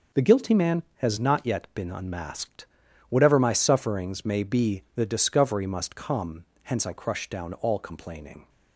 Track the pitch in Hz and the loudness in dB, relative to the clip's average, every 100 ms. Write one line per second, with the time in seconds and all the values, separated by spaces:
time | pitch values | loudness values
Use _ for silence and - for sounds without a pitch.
0 | _ - 131 262 - 214 170 170 - _ | _ 0 6 4 6 2 4 0 -4 _
1 | 123 107 131 143 120 95 - - 90 92 | -2 0 0 0 0 -4 -4 -8 -8 -8
2 | 92 90 78 - - - - _ _ _ | -8 -8 -8 -10 -14 -16 -20 _ _ _
3 | _ 127 147 143 123 - - 135 117 98 | _ 4 6 6 4 2 2 2 2 -4
4 | 90 95 110 104 101 123 113 95 _ - | -4 -6 -2 -2 0 0 0 -2 _ -6
5 | 107 113 - 143 135 104 95 95 - - | -4 -2 0 2 2 0 -4 -6 -8 -12
6 | - 131 87 80 - _ - 120 98 87 | -6 -4 -4 -10 -18 _ -6 -4 -4 -6
7 | - 101 - 98 85 - 117 104 - 80 | -6 -6 -8 -10 -10 -6 -4 -4 -6 -14
8 | - 80 73 - - _ _ | -12 -14 -14 -18 -20 _ _